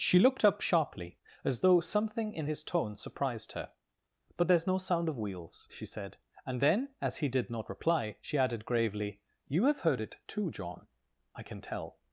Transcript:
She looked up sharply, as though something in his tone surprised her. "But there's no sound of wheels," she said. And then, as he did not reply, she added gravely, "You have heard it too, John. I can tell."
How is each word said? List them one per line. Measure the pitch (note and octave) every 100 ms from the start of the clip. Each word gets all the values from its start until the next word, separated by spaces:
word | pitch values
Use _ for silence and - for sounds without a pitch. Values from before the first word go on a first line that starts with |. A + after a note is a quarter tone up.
She | - F3+
looked | A#3+ C4
up | G#3 -
sharply, | - E3+ D3+ - F2 _ - -
as | C#3 B2
though | F#3 F3+
something | - G#3 A3 - G#3+
in | -
his | D3 D3+
tone | - F3 A2
surprised | G#2 B2 - C#3 A#2 -
her. | F2 D#2 _ _ _ _ _ _ -
"But | E3+
there's | F3
no | F#3 F#3
sound | - E3+ E3
of | C3+
wheels," | G#2 F#2 E2 - -
she | -
said. | G#2 - G2 - _ -
And | - B2+
then, | C#3 G3+ C#4 _
as | C3+ -
he | C#3+
did | B2+ A#2
not | A#2 -
reply, | G2+ D#3+ E3 A2 -
she | - C#3+
added | B2+ A#2
gravely, | - A#2+ A2+ G#2 G#2 - _ _ _
"You | D3+
have | B3+ C#4+
heard | E3+ B2
it | A2 -
too, | - - G3
John. | G#2 F2 F2 - _ _ _ _
I | -
can | - G#2
tell." | - G#2+ E2 _ _